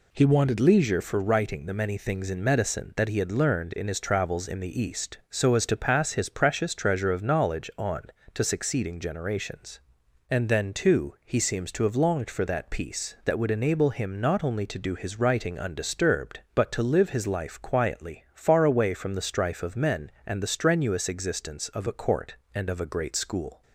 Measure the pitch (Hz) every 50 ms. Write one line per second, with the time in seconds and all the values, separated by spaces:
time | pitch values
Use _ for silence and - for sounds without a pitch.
0 | _ _ _ - 143 139 143 143 139 135 120 101 123 165 208 208 147 110 92 85
1 | - - - 104 95 104 110 110 107 - 98 73 71 90 98 104 110 104 101 98
2 | - - 98 95 95 95 95 90 98 127 139 127 104 - - - - - - -
3 | 110 107 107 104 92 90 98 123 156 151 104 85 82 87 - - 98 104 95 -
4 | - - 101 95 92 85 87 87 92 - - 95 92 90 - 120 113 - - -
5 | - - - - _ _ - - - 131 120 117 - - 110 - - - 127 143
6 | - - - - 95 - _ - - 143 - - 170 170 - - - 101 98 92
7 | 98 95 90 90 104 117 156 160 135 87 80 80 - - _ - 101 101 82 -
8 | - - _ _ _ - _ - 110 - - 90 - - - 135 104 85 87 85
9 | - 85 73 82 82 98 107 95 - - - - - - - - _ _ _ _
10 | _ _ _ _ _ _ 135 123 120 110 117 107 101 98 98 - - 190 175 104
11 | 73 69 - _ _ - - 120 107 - 110 95 90 - - - 113 104 110 127
12 | 156 170 170 147 117 - - - 95 87 90 76 - - - - 82 - - -
13 | - - - - _ - - 110 113 107 110 107 123 147 165 156 151 143 - -
14 | 110 95 95 101 110 139 180 202 165 135 117 107 101 - - 98 - 95 90 -
15 | - 90 101 107 120 123 127 117 - 90 87 - - 92 80 71 - - - -
16 | 175 160 107 73 65 - - - _ _ _ 127 117 - - - 117 120 143 180
17 | 196 185 - 123 101 101 95 87 80 73 - - - - - 127 120 98 - -
18 | 80 85 76 - _ _ _ - - - 160 165 160 151 131 120 113 98 90 -
19 | - 98 98 95 - - - - 95 87 85 - - 87 90 113 143 156 110 80
20 | 73 - _ _ _ - 101 101 98 - - - - 160 170 170 147 113 92 87
21 | - - 90 95 98 92 82 - - 80 73 73 - - - 110 95 113 - -
22 | - - 104 71 - - - _ _ _ _ 104 98 90 90 87 85 80 - 85
23 | 78 69 - - - - 107 92 76 - - - _ _